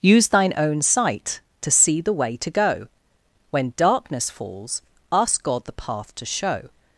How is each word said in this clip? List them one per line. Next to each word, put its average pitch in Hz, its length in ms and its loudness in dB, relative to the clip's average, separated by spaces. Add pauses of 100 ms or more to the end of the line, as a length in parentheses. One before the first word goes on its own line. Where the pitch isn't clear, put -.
Use 220 280 6
thine 190 280 2
own 151 240 0
sight - 600 -2 (200)
to - 100 -6
see 160 300 2
the 214 120 -2
way 123 260 -2
to - 120 -6
go; 151 360 0 (640)
When 131 260 -2
darkness 170 540 0
falls 101 520 -10 (300)
ask 208 300 0
God 123 240 -4
the - 80 -12
path - 420 -10
to - 100 -14
show. - 440 -6 (300)